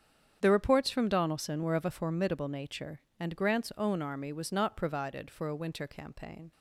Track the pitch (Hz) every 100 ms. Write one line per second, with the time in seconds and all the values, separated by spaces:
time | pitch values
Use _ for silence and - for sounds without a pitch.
0 | _ _ _ _ 196 202 - 269 - -
1 | 220 190 160 156 - 151 165 160 175 -
2 | 165 165 190 156 143 139 143 - 143 156
3 | _ _ 170 165 196 226 233 - 214 185
4 | 147 139 143 147 160 190 214 - 165 147
5 | 139 135 - - 156 147 165 - 143 -
6 | 147 - 156 160 165 _